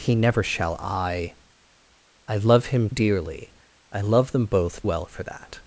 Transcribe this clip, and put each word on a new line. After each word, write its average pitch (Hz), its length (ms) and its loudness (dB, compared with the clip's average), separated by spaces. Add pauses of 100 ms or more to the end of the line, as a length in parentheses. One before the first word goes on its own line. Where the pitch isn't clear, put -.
He 123 120 2
never 113 260 2
shall 82 380 -4
I 90 560 -4 (920)
I 110 100 -2
love 113 360 4
him 117 160 2
dearly, 95 680 -2 (380)
I 101 80 -6
love 113 300 2
them 120 160 0
both 90 360 0
well 85 240 -2
for - 200 -12
that - 420 -16